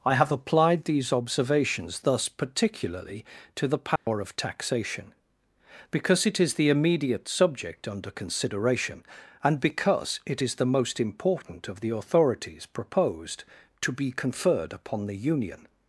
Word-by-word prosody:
I 130 +1 +4
have 150 +3 +5
applied 160 +4 +4
these 140 -5 +1
observations 130 +3 +1
thus - - +2
particularly 105 - -3 0.3
to - - 0
the - - +1
power 110 -2 -1
of 100 - -9
taxation, - - -4 0.8
because 185 +1 +3
it 215 -2 +1
is 180 -3 +4
the 155 -3 +4
immediate 145 - +2
subject 170 -11 0
under 100 -4 -8
consideration, 120 +4 -2 0.4
and 145 +1 +3
because 160 +7 +1
it 140 -3 -4
is 130 -4 0
the 130 - 0
most 130 -2 +1
important 105 - -2
of 100 +1 -11
the 115 - -2
authorities 115 - +1
proposed 80 0 -2 0.4
to - - +1
be 135 0 -3
conferred 130 -1 0
upon 105 -2 -7
the 100 -1 -7
Union. 130 - -2
130 Hz, 140 wpm, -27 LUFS, 110-155 Hz, 0.8 s, have